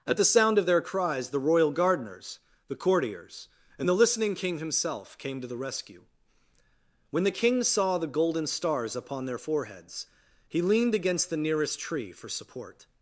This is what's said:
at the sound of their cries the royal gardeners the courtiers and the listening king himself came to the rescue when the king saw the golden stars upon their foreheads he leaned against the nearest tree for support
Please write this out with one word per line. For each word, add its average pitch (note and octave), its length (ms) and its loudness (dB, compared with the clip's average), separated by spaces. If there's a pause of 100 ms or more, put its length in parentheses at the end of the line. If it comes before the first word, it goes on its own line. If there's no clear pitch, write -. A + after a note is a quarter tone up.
at - 120 2
the G#3 80 2
sound A3 340 6
of F3+ 80 2
their F3 160 4
cries E3 480 -2
the C#3 100 -2
royal D#3 320 4
gardeners C#3 680 -2 (280)
the C3+ 80 -6
courtiers A#2 720 -2 (300)
and - 100 -2
the F3+ 60 4
listening A3 420 4
king F3 220 -4
himself D3 600 -6
came C3+ 220 -8
to B2 80 -8
the A#2+ 80 -8
rescue A#2 480 -10 (1040)
when E3+ 140 0
the G3 80 2
king A#3+ 320 2
saw F#3+ 340 0
the E3 100 -2
golden D#3+ 380 0
stars C3+ 500 -2
upon C3 300 -6
their B2+ 120 -6
foreheads G#2+ 720 -6 (400)
he E3 140 -2
leaned A3 320 4
against F3+ 360 0
the D#3+ 80 -2
nearest D3+ 420 -2
tree A#2 320 -6
for - 160 -16
support - 600 -12 (140)